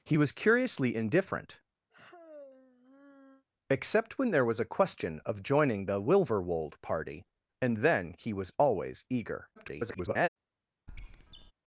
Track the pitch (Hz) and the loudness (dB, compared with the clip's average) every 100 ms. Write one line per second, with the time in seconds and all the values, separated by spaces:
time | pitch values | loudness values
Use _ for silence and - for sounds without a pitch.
0 | - 147 147 - 214 240 254 - 127 113 | 2 2 4 2 2 4 2 0 0 0
1 | 110 160 190 71 - - _ _ _ _ | 2 0 0 -8 -8 -20 _ _ _ _
2 | - 349 330 302 277 262 262 247 254 269 | -20 -20 -20 -20 -20 -20 _ _ _ -20
3 | 277 277 269 269 _ _ _ 131 - 214 | -20 -20 -20 _ _ _ _ 0 4 2
4 | 226 - 254 160 120 113 110 - 190 - | 0 -2 2 4 2 2 -2 0 0 0
5 | 92 78 - 104 98 143 147 104 92 101 | -6 -4 -6 -6 2 2 2 0 -2 -2
6 | 104 196 170 107 87 82 76 - - 85 | 2 2 4 0 0 -4 -4 -10 -6 -4
7 | 73 73 - _ _ _ 127 110 139 135 | -4 -10 -16 _ _ _ 0 2 2 2
8 | 85 87 117 98 95 - 143 95 65 65 | -2 -8 -6 -6 -6 2 2 2 -4 -10
9 | - 123 101 73 - - - 76 - 98 | -6 -6 -4 -10 -10 -20 -14 -8 -8 -6
10 | 90 107 170 _ _ _ _ _ - - | -4 -2 -2 _ _ _ _ _ -18 -16
11 | - - - - - _ | -16 -20 -20 -20 -20 _